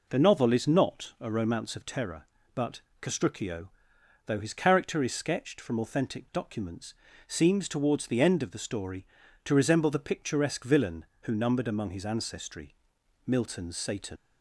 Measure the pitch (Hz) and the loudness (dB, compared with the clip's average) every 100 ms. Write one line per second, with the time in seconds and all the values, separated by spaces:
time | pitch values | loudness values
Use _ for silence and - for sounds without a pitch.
0 | _ 127 180 185 123 123 143 170 - - | _ 4 6 6 4 4 4 4 4 0
1 | - _ 120 110 113 113 110 107 - 143 | -18 _ -4 0 0 -2 -4 -12 -8 -6
2 | 107 80 _ _ _ - 117 - _ _ | -6 -8 _ _ _ -6 -6 -8 _ _
3 | - - 175 - 95 85 92 _ _ _ | -8 -2 -2 -2 -8 -8 -12 _ _ _
4 | _ _ - 107 110 - 185 185 - 160 | _ _ -6 -6 -6 0 4 4 2 -2
5 | 123 - - 175 - - - 117 110 143 | -2 -2 -4 -6 -6 -16 -4 -4 -2 -2
6 | 131 - - 180 - - 92 85 - _ | -4 -6 -8 -8 -6 -8 -8 -10 -16 _
7 | _ - _ - 165 196 170 151 143 147 | _ -20 _ 2 4 4 -2 0 2 0
8 | - 117 160 180 110 - - 117 92 92 | 0 4 6 4 0 -8 -6 -6 -6 -8
9 | - _ - _ - 143 139 165 156 139 | -14 _ -20 _ 2 4 6 4 4 0
10 | - - - 147 143 - 120 147 101 82 | -4 -6 -2 0 0 -4 2 2 2 -6
11 | - _ - 107 120 123 117 107 98 95 | -14 _ -4 0 2 0 0 -4 -4 -6
12 | 101 113 - 85 - 90 73 _ _ _ | -4 -4 -6 -10 -12 -14 -16 _ _ _
13 | _ _ - 127 110 - 85 - - 104 | _ _ -2 0 -2 -6 -8 -8 -6 -6
14 | - 87 _ _ | -8 -16 _ _